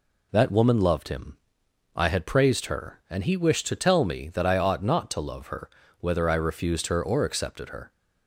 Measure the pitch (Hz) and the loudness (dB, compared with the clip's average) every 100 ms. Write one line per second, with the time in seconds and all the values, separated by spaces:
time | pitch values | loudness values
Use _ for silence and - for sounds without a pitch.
0 | _ _ _ 101 127 101 120 117 90 78 | _ _ _ 2 4 4 4 6 4 2
1 | - 69 - - _ _ _ _ _ - | -2 -10 -10 -18 _ _ _ _ _ -2
2 | 85 90 - 135 139 120 - 67 - - | 0 0 0 2 4 2 -4 -8 -8 -20
3 | _ 92 123 185 165 - - - 180 180 | _ -6 -2 0 0 0 -2 -2 2 2
4 | 104 65 76 90 90 95 92 82 101 165 | 2 -2 -6 -2 2 2 2 0 0 -2
5 | - - 73 65 - - - _ _ _ | -2 -6 -6 -10 -10 -12 -12 _ _ _
6 | 85 85 82 82 80 - 90 82 - 85 | -2 0 2 2 -2 -2 -2 -2 -2 -2
7 | 82 131 104 - - - 65 - - _ | 0 -2 -2 -4 -8 -10 -12 -12 -16 _
8 | _ _ | _ _